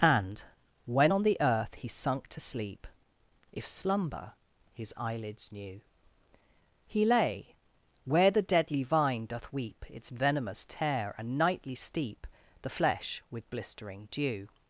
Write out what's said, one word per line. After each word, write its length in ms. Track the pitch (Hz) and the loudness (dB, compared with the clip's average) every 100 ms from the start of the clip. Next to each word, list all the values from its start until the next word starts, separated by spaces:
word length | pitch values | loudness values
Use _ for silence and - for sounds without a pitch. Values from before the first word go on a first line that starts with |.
And, 420 | 165 123 95 104 - _ _ _ | 6 4 0 -10 -14 _ _ _
when 280 | - 123 151 | -2 4 6
on 140 | 196 | 6
the 120 | 214 - | 2 4
earth 340 | 143 113 110 | 2 2 -2
he 140 | - 120 | -8 -4
sunk 400 | - 139 131 - | 0 0 -2 -6
to 120 | - | -2
sleep, 460 | - 120 104 - - _ _ _ _ _ _ | -2 -2 -4 -10 -18 _ _ _ _ _ _
If 140 | - - | -8 -2
slumber 680 | - 185 202 170 82 101 - _ _ _ | 0 2 0 0 -4 -12 -18 _ _ _
his 220 | - 113 - | -6 -4 -2
eyelids 540 | 117 117 110 104 - | -4 -4 -6 -8 -8
knew. 300 | 104 98 98 _ _ _ _ _ _ _ _ _ _ _ | -8 -10 -12 _ _ _ _ _ _ _ _ _ _ _
He 180 | 214 | 2
lay, 520 | 214 240 143 98 - _ _ _ _ _ | 4 4 2 -2 -12 _ _ _ _ _
where 260 | - 156 190 | 2 6 6
the 120 | 214 | 4
deadly 420 | 196 175 160 139 | 4 2 4 -2
vine 420 | 127 160 139 120 113 | 2 4 4 0 -4
doth 260 | 120 - | -8 -6
weep 320 | 139 113 - - | -6 -6 -8 -14
Its 220 | - - | -8 -8
venomous 540 | 117 139 147 113 95 - | 0 2 2 -2 -4 -4
tear, 460 | - 156 135 101 107 | -2 0 0 -4 -6
and 180 | 113 135 | -4 2
nightly 380 | 170 180 139 | 2 0 -6
steep 520 | 127 - 175 127 - - - _ _ | -2 0 0 -4 -6 -16 -18 _ _
The 80 | - | -10
flesh 560 | - 160 - - - _ | 0 0 0 -6 -8 _
with 180 | 117 - | -10 -6
blistering 600 | 120 - - 104 98 107 | -6 -6 -8 -12 -14 -10
dew 360 | - 143 104 101 _ | -4 -2 -2 -8 _